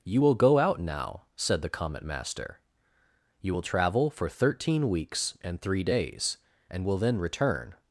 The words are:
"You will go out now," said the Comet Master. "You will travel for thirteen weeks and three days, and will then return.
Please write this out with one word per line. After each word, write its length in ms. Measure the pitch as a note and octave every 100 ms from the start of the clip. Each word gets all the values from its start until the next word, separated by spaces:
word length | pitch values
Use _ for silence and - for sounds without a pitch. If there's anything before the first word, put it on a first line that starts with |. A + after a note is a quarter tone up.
"You 180 | - A3+
will 160 | D3
go 240 | A#2+ B2+ C#3+
out 200 | E3+ -
now," 440 | E2+ D2 B1+ G#1+ _
said 280 | - - E2+
the 60 | D#2+
Comet 360 | - D#2+ C2
Master. 560 | D2+ C#2+ - - - - _ _ _ _ _ _ _ _
"You 140 | F#2
will 100 | F2+
travel 480 | - F#2+ F2+ G#2+ D3
for 180 | - D#2+
thirteen 600 | - C3 - - D#3 C#3
weeks 480 | E2+ D2+ - - -
and 200 | F#2 F2
three 220 | G2+ F#2+
days, 540 | F#2 A2 G2 - - - _ _ _
and 160 | F2+
will 120 | F#2 F#2+
then 220 | A2+ A#2
return. 560 | F2 - C#3 C#2+ A#1 - _